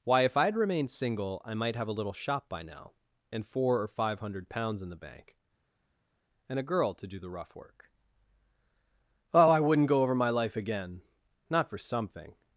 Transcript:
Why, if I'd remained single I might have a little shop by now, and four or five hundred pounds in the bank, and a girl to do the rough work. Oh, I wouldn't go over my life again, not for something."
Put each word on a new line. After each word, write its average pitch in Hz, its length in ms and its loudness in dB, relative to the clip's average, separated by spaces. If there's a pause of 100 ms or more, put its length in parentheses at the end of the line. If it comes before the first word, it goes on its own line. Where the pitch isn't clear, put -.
Why, 127 180 4
if 127 140 2
I'd 180 200 2
remained 185 340 0
single 104 560 -4
I 110 80 -6
might 110 220 -2
have 113 120 -4
a 107 80 -4
little 101 180 -4
shop - 360 -6
by 82 140 -8
now, 78 280 -16 (400)
and 110 140 -6
four 127 360 0
or 107 60 -4
five 107 340 -4
hundred 98 260 -10
pounds 110 340 -4
in 92 80 -10
the 87 60 -10
bank, - 400 -18 (1120)
and 131 100 -4
a 131 60 -4
girl 143 300 0
to - 120 -14
do 95 140 -10
the 90 100 -12
rough 85 240 -10
work. - 360 -20 (1400)
Oh, 165 180 10
I 160 100 6
wouldn't 151 300 6
go 139 120 6
over 127 140 2
my 123 160 2
life 117 260 0
again, 95 440 -6 (480)
not 160 200 0
for 101 80 -10
something." 101 580 -6 (220)